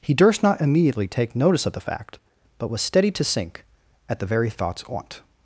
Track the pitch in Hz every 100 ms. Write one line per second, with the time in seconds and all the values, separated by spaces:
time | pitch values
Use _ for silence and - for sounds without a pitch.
0 | - 135 202 220 202 196 147 151 160 110
1 | 98 - 117 120 160 170 - - - -
2 | - - _ _ _ _ 117 110 - 185
3 | 202 - 151 - 82 - _ _ _ _
4 | - 120 98 113 117 - 87 87 - 120
5 | - - _ _